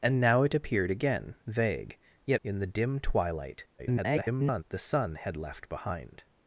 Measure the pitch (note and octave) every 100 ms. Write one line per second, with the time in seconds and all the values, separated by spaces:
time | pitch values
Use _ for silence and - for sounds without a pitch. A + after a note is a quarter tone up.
0 | A#2+ C3 A#2+ B2 C#3+ D3 - G#2+ F#2 G2
1 | C#3+ G2+ - - - A2 A2+ C#2 G#1+ -
2 | _ _ - C3 G#2+ G2 G2 G#2 A#2+ C#3
3 | - A2 F2 E2 C#2 - - - B1+ A#2+
4 | - D3 - B2+ C#3 A2 - F#2 - D3+
5 | G2+ D#2 G2 D#2 D2+ - - D2+ G#2 F2
6 | B1 - - _